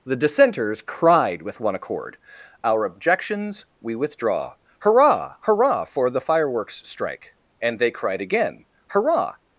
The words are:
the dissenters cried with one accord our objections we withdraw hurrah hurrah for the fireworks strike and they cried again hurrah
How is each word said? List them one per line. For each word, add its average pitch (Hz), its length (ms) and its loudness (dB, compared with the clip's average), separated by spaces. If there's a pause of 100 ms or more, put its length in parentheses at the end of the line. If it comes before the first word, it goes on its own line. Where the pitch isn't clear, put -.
the 131 120 -2
dissenters 139 640 2
cried 131 600 2
with 95 160 -10
one 104 160 -2
accord 80 420 -8 (460)
our 110 220 2
objections 190 800 -4 (140)
we 117 160 -6
withdraw 110 600 -4 (240)
hurrah 208 640 4
hurrah 214 420 2
for 127 240 0
the 127 120 -2
fireworks 139 680 -2
strike - 460 -8 (240)
and 117 180 -2
they 120 140 2
cried 98 300 -4
again 95 440 -4 (220)
hurrah 220 460 0 (240)